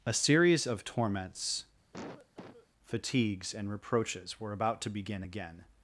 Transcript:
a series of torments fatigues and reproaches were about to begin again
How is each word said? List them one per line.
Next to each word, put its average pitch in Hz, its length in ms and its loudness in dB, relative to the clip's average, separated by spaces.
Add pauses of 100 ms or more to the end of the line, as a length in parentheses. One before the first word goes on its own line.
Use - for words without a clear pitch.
a 113 100 -2
series 165 520 6
of 113 180 -4
torments 98 800 -2 (1200)
fatigues 107 680 0
and 104 160 -6
reproaches 104 720 -2
were 107 100 -8
about 110 300 0
to - 80 -4
begin 101 340 -6
again 90 440 -10 (200)